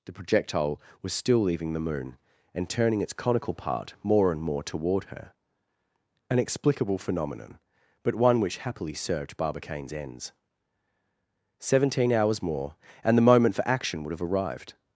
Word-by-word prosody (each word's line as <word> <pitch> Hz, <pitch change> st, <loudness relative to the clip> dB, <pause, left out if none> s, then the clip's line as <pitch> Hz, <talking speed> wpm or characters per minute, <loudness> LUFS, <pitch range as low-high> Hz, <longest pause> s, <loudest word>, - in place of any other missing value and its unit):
The -, -, -13 dB
projectile 75 Hz, -1 st, 0 dB, 0.2 s
was -, -, -5 dB
still 120 Hz, -2 st, +3 dB
leaving 85 Hz, -4 st, -1 dB
the 80 Hz, -, -3 dB
moon, 70 Hz, -5 st, -5 dB, 0.4 s
and 90 Hz, 0 st, -5 dB
turning 115 Hz, -3 st, +2 dB
its -, -, -4 dB
conical 120 Hz, -2 st, -1 dB
part -, -, -6 dB
more 100 Hz, -3 st, +5 dB
and 80 Hz, -2 st, -5 dB
more 75 Hz, -3 st, -3 dB
toward 90 Hz, +6 st, -2 dB
her. -, -, -15 dB, 1.0 s
An 125 Hz, -1 st, +3 dB
explicable 125 Hz, -6 st, +1 dB
phenomenon, 85 Hz, -7 st, -6 dB, 0.4 s
but -, -, 0 dB
one 120 Hz, +1 st, +5 dB
which 105 Hz, -, -2 dB
happily 75 Hz, -, -6 dB
served -, -, -4 dB
Barbicane's 75 Hz, -1 st, -5 dB
ends. 70 Hz, -5 st, -9 dB, 1.3 s
Seventeen 135 Hz, -2 st, +3 dB
hours 110 Hz, -2 st, +3 dB
more, 75 Hz, -4 st, -4 dB, 0.3 s
and 115 Hz, +1 st, +5 dB
the 115 Hz, 0 st, +7 dB
moment 120 Hz, -3 st, +8 dB
for -, -, -2 dB
action 120 Hz, -11 st, -1 dB
would 75 Hz, -, -7 dB
have 85 Hz, +1 st, -4 dB
arrived. 95 Hz, +1 st, -3 dB
95 Hz, 155 wpm, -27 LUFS, 75-115 Hz, 1.3 s, moment